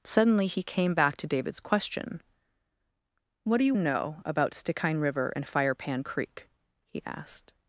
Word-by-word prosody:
Suddenly 220 Hz, -3 st, +5 dB
he 190 Hz, 0 st, -3 dB
came 180 Hz, -1 st, 0 dB
back 145 Hz, -3 st, +4 dB
to -, -, -7 dB
David's 135 Hz, -2 st, -2 dB
question. 210 Hz, -1 st, -2 dB, 1.2 s
"What 230 Hz, +1 st, +3 dB
do 260 Hz, -, +3 dB
you 270 Hz, -1 st, +4 dB
to -, -, +2 dB
know 155 Hz, -4 st, -1 dB
about 150 Hz, -2 st, 0 dB
Stikine 160 Hz, -2 st, -1 dB
River 140 Hz, -3 st, 0 dB
and 140 Hz, -, -5 dB
Firepan 135 Hz, -1 st, -1 dB
Creek?" -, -, -6 dB, 0.4 s
he -, -, -10 dB
asked. -, -, -13 dB
155 Hz, 155 wpm, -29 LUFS, 140-195 Hz, 1.2 s, Suddenly